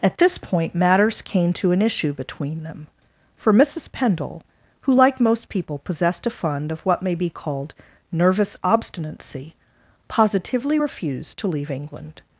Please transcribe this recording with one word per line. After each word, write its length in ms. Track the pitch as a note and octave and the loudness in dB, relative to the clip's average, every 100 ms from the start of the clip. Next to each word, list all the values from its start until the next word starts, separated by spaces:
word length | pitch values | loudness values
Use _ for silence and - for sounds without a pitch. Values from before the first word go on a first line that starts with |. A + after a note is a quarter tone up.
At 140 | F#3+ - | 0 2
this 200 | F4+ - | 2 2
point 360 | - E3+ E3 | -4 -2 -2
matters 480 | E3+ F3+ F#3+ G#3+ - | 2 4 4 4 0
came 320 | - F#3 F3 | -2 0 2
to 180 | F3 F3+ | 2 2
an 100 | F3+ | 2
issue 320 | A3 - D3 | 2 0 -4
between 500 | C#3+ - - C#3 D#3+ | -4 -10 -6 -6 -6
them, 240 | D#3+ - D3+ _ _ _ _ _ | -10 -14 -18 _ _ _ _ _
for 160 | A3+ | 4
Missus 340 | G#3 D4+ E4+ - | 6 4 0 -12
Pendle, 580 | - B3 D#3+ C3 E3 _ _ _ _ | -2 0 0 -4 -10 _ _ _ _
who 140 | - | 2
like 260 | B3+ C4 C4 | 6 6 4
most 300 | A#3 A3+ - | 2 2 -2
people 280 | G#3+ - D3 | -6 -4 -8
possessed 480 | - E3 E3+ F3+ - | -6 0 0 0 -6
a 40 | |
fund 420 | - D#3+ C#3+ D3+ | -2 -2 -2 -4
of 140 | D#3+ F#3+ | -2 0
what 160 | F3 | 0
may 120 | F#3 | 0
be 140 | E3+ F3 | -2 -4
called 460 | - D#3+ C#3 D3 - - _ _ | -4 -6 -6 -8 -14 -20 _ _
nervous 460 | D#3+ F3+ F#3 G3+ - | 2 4 4 0 -2
obstinacy, 920 | F3+ A3+ - - D#3 - - C3 D3+ _ _ _ _ _ _ | 0 0 0 -8 -8 -10 -10 -10 -12 _ _ _ _ _ _
positively 720 | - G#3+ G3 - B3 C4+ D4+ | 2 2 2 -2 -4 0 0
refused 600 | D4 - D#3 B2+ - - | 0 -2 -4 -4 -8 -6
to 100 | G3 | -4
leave 220 | D3+ C#3+ | -4 -4
England. 520 | C#3 D3 - D#3 - _ | -6 -8 -12 -14 -18 _